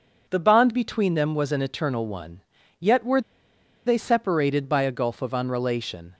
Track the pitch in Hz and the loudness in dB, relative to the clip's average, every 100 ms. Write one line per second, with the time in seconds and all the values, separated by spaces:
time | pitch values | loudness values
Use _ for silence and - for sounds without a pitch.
0 | _ _ _ 185 165 220 247 226 220 - | _ _ _ 2 6 6 6 2 -2 0
1 | 196 165 151 151 143 143 135 - 151 120 | 0 2 0 0 -2 -2 -2 -4 -4 -2
2 | 113 95 82 90 _ _ _ _ 180 247 | -4 -6 -10 -16 _ _ _ _ 2 2
3 | 220 269 - _ _ _ _ _ - 233 | 2 -2 -2 _ _ _ _ _ -2 -2
4 | - 233 196 165 143 143 135 143 135 123 | 2 0 2 0 2 0 0 0 0 -2
5 | 120 - 123 127 127 123 123 120 - 85 | -4 -2 -4 -4 -2 -2 -2 -2 -6 -12
6 | 85 | -14